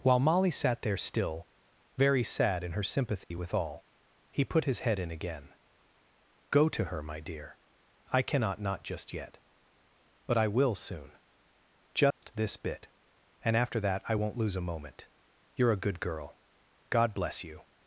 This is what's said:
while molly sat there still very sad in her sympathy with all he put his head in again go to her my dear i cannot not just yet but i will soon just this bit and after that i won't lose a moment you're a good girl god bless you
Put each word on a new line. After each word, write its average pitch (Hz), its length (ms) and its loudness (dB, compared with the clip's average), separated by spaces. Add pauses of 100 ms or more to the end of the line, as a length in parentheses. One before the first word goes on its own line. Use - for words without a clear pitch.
while 127 160 6
molly 170 320 4
sat 127 300 0
there 101 160 0
still 85 500 -2 (480)
very 135 280 4
sad 98 400 2
in 87 80 -4
her 101 120 -2
sympathy 107 520 -2
with 87 200 -4
all 80 320 -2 (460)
he 139 120 0
put - 200 2
his 127 160 0
head 104 200 0
in 85 120 -4
again 80 420 -8 (960)
go 151 200 6
to 95 160 0
her 82 160 -6
my 78 180 -8
dear 76 380 -10 (540)
i 131 100 2
cannot 110 400 -2
not 98 200 -2
just - 300 -6
yet - 280 -10 (840)
but 113 120 0
i 110 100 2
will 113 280 2
soon 73 360 -6 (800)
just - 440 0
this 110 180 0
bit - 320 -8 (540)
and 113 140 2
after 120 260 0
that 98 260 0
i 110 80 2
won't 107 220 -2
lose 107 200 0
a 87 140 -2
moment 76 380 -10 (480)
you're 123 160 4
a 101 140 0
good 95 120 -2
girl 78 400 -6 (520)
god 117 220 2
bless 87 300 -2
you 80 200 -12 (240)